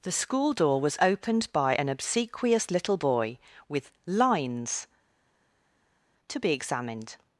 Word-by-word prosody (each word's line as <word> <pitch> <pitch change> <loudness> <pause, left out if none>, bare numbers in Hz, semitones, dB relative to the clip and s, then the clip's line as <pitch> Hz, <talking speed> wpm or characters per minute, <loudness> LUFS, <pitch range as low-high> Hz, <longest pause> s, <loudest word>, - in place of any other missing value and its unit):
The 185 - -5
school 275 - +1
door 145 - +3
was 150 0 0
opened 225 +5 +2
by 140 -5 +3
an 145 -1 0
obsequious 230 - 0
little 180 +2 +1
boy 125 -7 0 0.3
with 140 -2 -5
"lines" 175 - +1 1.4
to - - -5
be - - +1
examined. 115 -2 -5
150 Hz, 120 wpm, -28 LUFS, -, 1.4 s, door